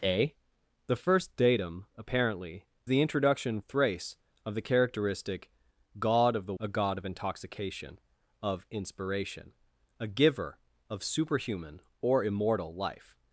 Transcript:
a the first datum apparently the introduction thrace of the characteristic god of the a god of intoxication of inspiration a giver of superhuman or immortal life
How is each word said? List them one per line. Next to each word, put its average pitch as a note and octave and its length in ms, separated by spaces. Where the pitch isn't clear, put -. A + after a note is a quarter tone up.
a G2 320
the B2+ 80
first F3+ 400
datum G2 500
apparently G#2+ 680
the C3 140
introduction C#3 580
thrace A2 580
of G#2 100
the A2 60
characteristic G#2 880
god A#2 380
of F#2+ 100
the G2 120
a G#2+ 80
god G2+ 300
of F#2 80
intoxication F#2+ 920
of F#2+ 300
inspiration G2 800
a A2+ 80
giver A2 500
of G#2 140
superhuman G2 760
or B2 220
immortal G2+ 500
life - 440